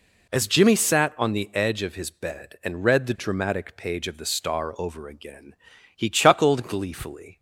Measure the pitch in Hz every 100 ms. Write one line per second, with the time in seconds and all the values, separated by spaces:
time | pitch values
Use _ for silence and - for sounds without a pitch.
0 | _ _ _ 127 107 156 214 208 - 156
1 | 151 - 113 104 101 101 110 104 95 95
2 | 87 _ 85 73 69 - 92 87 104 135
3 | 127 113 - 95 95 95 - - 90 87
4 | 87 80 78 - 85 80 80 78 87 78
5 | 73 73 73 69 69 _ - - _ _
6 | 113 - 156 165 147 139 117 98 95 82
7 | 73 71 82 -